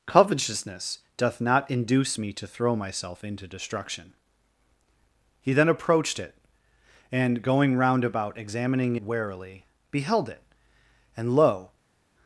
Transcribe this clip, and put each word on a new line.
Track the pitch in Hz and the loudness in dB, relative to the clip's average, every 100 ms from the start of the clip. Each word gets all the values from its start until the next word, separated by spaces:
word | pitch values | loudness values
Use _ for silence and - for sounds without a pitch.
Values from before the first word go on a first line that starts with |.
Covetousness | - 170 196 147 - 107 104 92 - - _ - | 6 6 6 2 -4 -6 -10 -12 -12 -12 _ -2
doth | 123 - | -2 0
not | 117 131 139 | 2 2 2
induce | 127 113 131 131 - | -4 2 2 2 -4
me | 104 | -6
to | 95 101 | -8 -14
throw | - 120 113 | -2 0 0
myself | 98 - 92 87 | -4 -8 -10 -10
into | 107 101 92 | -10 -10 -12
destruction." | 92 - 107 98 - 87 _ _ _ _ _ _ _ _ _ _ _ _ _ | -12 -8 -8 -8 -12 -14 _ _ _ _ _ _ _ _ _ _ _ _ _
He | - | 0
then | 131 160 | 4 4
approached | 160 - 165 - - | 2 2 2 2 -6
it, | 87 _ _ _ _ _ _ - _ | -10 _ _ _ _ _ _ -20 _
and, | 127 127 120 | 0 2 0
going | 127 135 139 127 | 2 2 4 4
round | 131 131 | 4 2
about | 120 110 104 113 | 0 -2 -6 -8
examining | 107 117 123 131 123 120 | -8 -4 -2 0 0 -2
warily, | 104 117 107 92 92 95 _ _ _ | -4 -4 -4 -8 -14 -16 _ _ _
beheld | 143 139 220 120 | -6 0 0 0
it; | 78 _ _ _ _ _ _ _ | -12 _ _ _ _ _ _ _
and | - 117 | -6 0
lo! | 131 151 95 92 _ _ _ _ _ | 4 4 2 -10 _ _ _ _ _